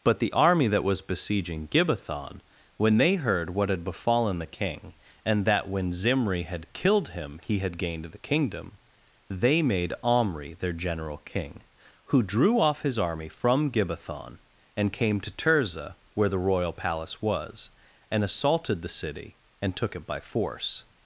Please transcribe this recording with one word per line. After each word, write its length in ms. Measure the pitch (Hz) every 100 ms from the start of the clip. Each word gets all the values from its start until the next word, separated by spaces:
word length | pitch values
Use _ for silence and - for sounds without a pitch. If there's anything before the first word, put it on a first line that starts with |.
But 160 | - 110
the 140 | 113
army 340 | - 156 175 120
that 160 | 101
was 180 | 95 95
besieging 640 | - 90 - 104 87 80 78
Gibbethon, 760 | 151 175 113 - 73 71 - _ _ _ -
when 200 | 110 107
they 180 | 156
heard 360 | 190 131 92 85
what 180 | 92 98
had 140 | 92
befallen 560 | 85 - - 120 110 90
the 80 | 80
king, 480 | - 98 76 85 - - -
and 220 | 110 107
that 240 | 101 104 95
when 240 | 95 90
Zimri 500 | 87 107 131 110 90
had 300 | 85 87 -
killed 360 | - 185 208 165
him, 300 | 90 73 71
he 140 | - 101
had 180 | 95 85
gained 280 | 90 82
the 120 | 80 -
kingdom, 600 | - 151 131 85 87 92 _ _ _ _ _
they 320 | 92 120 160
made 320 | 147 92 87 -
Omri 520 | 120 120 110 78 73
their 180 | 85 90
general 440 | 82 90 82 78 73
king, 460 | - 98 73 - - _ - _
who 180 | - 135
drew 360 | 98 104 180 240
off 220 | 156 147
his 160 | 147 113
army 320 | 87 80 80
from 420 | - 120 135 151
Gibbethon, 680 | 113 90 82 - 73 60 57 _ _ _
and 160 | - 104
came 300 | - 113 104
to 100 | 104
Tirzah, 640 | - 160 160 107 80 73 - _
where 140 | - 101
the 100 | 95
royal 340 | 92 92 87
palace 480 | 80 92 82 80 -
was, 480 | 107 87 80 - - _ - _ _
and 140 | 107
assaulted 580 | 101 - 139 160 - 92
the 80 | 80
city, 480 | - 80 73 73 _ _ _
and 140 | 101
took 200 | - 110
it 120 | 87 -
by 120 | 71
force. 680 | - 120 87 - - - - _